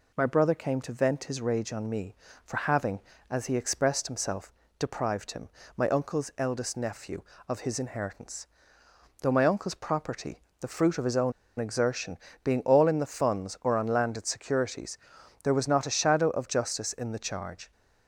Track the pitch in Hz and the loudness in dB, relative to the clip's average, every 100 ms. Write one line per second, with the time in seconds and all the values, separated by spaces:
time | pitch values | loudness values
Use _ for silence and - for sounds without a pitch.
0 | _ - 131 156 156 160 - 131 - 120 | _ -2 2 4 4 2 -2 -2 -4 0
1 | 131 143 - 131 120 117 110 113 110 110 | 2 2 -6 -4 0 0 -2 -6 -4 -4
2 | 95 - - - - - - 147 120 98 | -6 -12 -20 -20 -8 -4 2 2 2 -4
3 | - - _ 127 120 123 - - 135 139 | -10 -20 _ -4 0 -2 -2 2 2 2
4 | - 120 - 95 - _ _ _ 139 - | -6 -6 -4 -4 -8 _ _ _ -4 0
5 | 117 104 - - - - - - 127 143 | -2 -2 -6 -12 -14 -20 -18 -2 2 2
6 | - 156 139 - 131 123 120 123 117 107 | 0 -4 -4 -2 -2 -2 -4 -4 -6 -6
7 | - - - - - 123 131 120 123 117 | -10 -10 -10 -20 -8 -4 -4 -4 -6 -4
8 | 101 - - - - _ _ _ _ _ | -6 -8 -14 -14 -16 _ _ _ _ _
9 | _ _ 139 131 139 202 190 - - 156 | _ _ 2 4 4 2 -4 -8 -2 -2
10 | - 117 - - _ _ 123 - 165 165 | -2 -8 -8 -12 _ _ -10 2 2 2
11 | 127 123 127 - _ - 113 117 120 127 | 0 2 0 -2 _ -6 -4 2 2 0
12 | - 107 - - - 127 - 135 160 156 | -8 -12 -16 -6 0 0 6 8 8 4
13 | 143 - 131 101 95 - 127 113 110 117 | -2 0 2 2 -4 -2 0 2 2 2
14 | 117 110 - - - 135 123 - - - | 0 -2 -6 -8 -2 0 0 -4 -12 -16
15 | - - - _ 143 135 135 143 135 - | -20 -20 -20 _ 0 2 4 2 2 0
16 | 156 156 160 - 127 123 117 - 107 - | 4 4 4 0 0 0 0 -4 -6 -6
17 | 120 110 - 95 90 92 - _ _ _ | -6 -6 -6 -8 -8 -12 -18 _ _ _